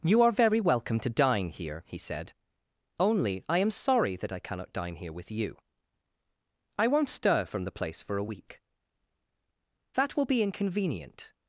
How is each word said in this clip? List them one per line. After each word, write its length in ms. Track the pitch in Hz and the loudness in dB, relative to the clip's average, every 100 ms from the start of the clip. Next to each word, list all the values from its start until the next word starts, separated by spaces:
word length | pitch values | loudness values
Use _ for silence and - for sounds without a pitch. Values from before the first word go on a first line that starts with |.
"You 200 | 160 226 | 4 6
are 80 | 233 | 6
very 280 | 220 226 220 | 6 4 4
welcome 400 | 190 123 - 113 | 4 2 2 0
to 100 | - | 0
dine 380 | 123 135 110 90 | 2 4 2 -2
here," 340 | 78 80 78 | -6 -8 -8
he 140 | - 87 | -10 -8
said, 340 | - 76 82 _ _ _ _ _ _ - | -6 -6 -8 _ _ _ _ _ _ -2
"only 460 | 196 226 113 92 - | 0 2 0 -2 -2
I 100 | 175 | 0
am 100 | 202 | 0
sorry 460 | 214 - 254 120 | 0 2 2 2
that 160 | 90 107 | -2 -6
I 80 | 92 | -6
cannot 320 | - 92 - | -6 -8 -6
dine 240 | - 87 | -6 -4
here 160 | 80 85 | -6 -8
with 180 | 80 - | -10 -8
you." 280 | 110 98 - _ _ _ _ _ _ _ _ _ _ _ - | -4 -4 -6 _ _ _ _ _ _ _ _ _ _ _ -2
"I 100 | 233 | 2
won't 220 | 294 294 | 2 0
stir 360 | - 208 135 | 0 2 2
from 200 | 90 101 | 0 -4
the 120 | 92 - | -4 -4
place 240 | 85 - | -6 -6
for 160 | - 101 | -4 -4
a 120 | 104 | -2
week." 340 | 98 _ - _ _ _ _ _ _ _ _ _ _ _ _ _ | -8 _ -20 _ _ _ _ _ _ _ _ _ _ _ _ _
"That 200 | - 277 | -2 -2
will 120 | - | 0
be 180 | 277 247 | 0 2
inconvenient 920 | 202 - 202 180 190 95 - - - _ | 0 0 -2 0 -2 -4 -8 -16 -18 _